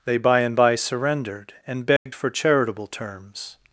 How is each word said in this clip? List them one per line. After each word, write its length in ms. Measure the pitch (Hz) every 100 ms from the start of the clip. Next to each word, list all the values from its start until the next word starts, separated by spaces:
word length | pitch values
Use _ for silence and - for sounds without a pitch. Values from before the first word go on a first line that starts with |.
They 120 | - 120
by 220 | 123 123
and 160 | 120
by 200 | 117 120
surrendered, 760 | 120 - 123 139 147 110 101 101 - -
and 180 | 127
begged 300 | 123 139 135
for 180 | - 131
charitable 560 | - 160 143 113 104 104
terms. 720 | - 107 95 98 101 - - _